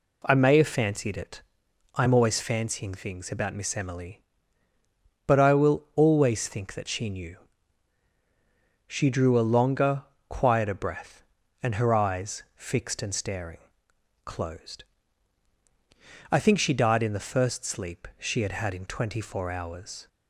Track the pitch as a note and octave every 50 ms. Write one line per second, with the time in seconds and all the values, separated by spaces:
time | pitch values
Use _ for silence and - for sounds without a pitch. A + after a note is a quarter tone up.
0 | _ _ _ _ - - C#3 C3+ B2+ C3 D3 D#3 D3+ - - - A2+ G2+ G#2 -
1 | - G#2+ F#2 - - _ - - _ _ _ _ _ _ _ _ _ _ _ -
2 | C3 B2 B2+ B2 A#2 A2+ G#2+ - - - A#2+ A2 A2+ A2 - - A2 G2 F#2+ -
3 | - G#2 F#2 F#2 F#2 - A2 G#2 A2 G2 - G2+ G2 - - A2 F#2+ F#2 F2 F2
4 | F2 F2 G2+ _ _ _ _ _ _ _ _ _ _ _ _ _ _ _ _ _
5 | _ _ _ _ _ - C#3+ C3+ C#3 C#3 C#3+ C#3+ D3 D3 D3 - - _ _ -
6 | D3+ D#3+ D#3 D3+ C#3+ B2 A2+ - - - - G#2+ G2 - - G2 G2 - - -
7 | A#2 G#2+ F#2+ F#2+ F2 E2 F2+ - _ _ _ _ _ _ _ _ _ _ _ _
8 | _ _ _ _ _ _ _ _ _ _ _ _ _ _ _ _ _ _ - -
9 | D3+ C#3 B2 C3+ C3 B2+ B2 A#2+ A2+ A2+ A#2 A#2+ B2 C3 C3+ C3+ C#3 C#3 C#3 C#3
10 | - _ _ _ _ _ - - - B2+ A2+ A2+ A2 G#2 G2 - - F#2 E2 -
11 | - - - - _ _ _ _ _ _ _ _ - B2+ G#2 G2+ B2 A#2 A#2 G#2+
12 | G#2 G2 F#2 F#2 F#2+ G2+ - - - _ _ _ - - - A#2+ - - - -
13 | - G2+ F#2+ - - A2+ G2 F#2 F2 E2 E2 - _ _ _ _ _ _ _ _
14 | _ _ _ _ _ - - - F#2+ E2 D#2+ - _ - - - - _ _ _
15 | _ _ _ _ _ _ _ _ _ _ _ _ _ _ _ _ _ _ _ _
16 | _ - - - - - - D3 - G#3+ G#3 F3+ - - C#3 A#2+ B2 A2 A2+ A2+
17 | A2+ G#2+ G#2 G2 - - - C3+ B2+ A#2+ - - - - - - F#2+ F2 F2 _
18 | - - _ _ - - - C3 G#2+ F#2+ F2+ - A#2 G2+ F#2 F2+ F#2+ - - -
19 | B2 G#2+ - A2 G#2 - - G2+ F2+ F2 F2+ F2+ F2 E2+ E2+ F2+ G2 - - -
20 | - _ _ _ _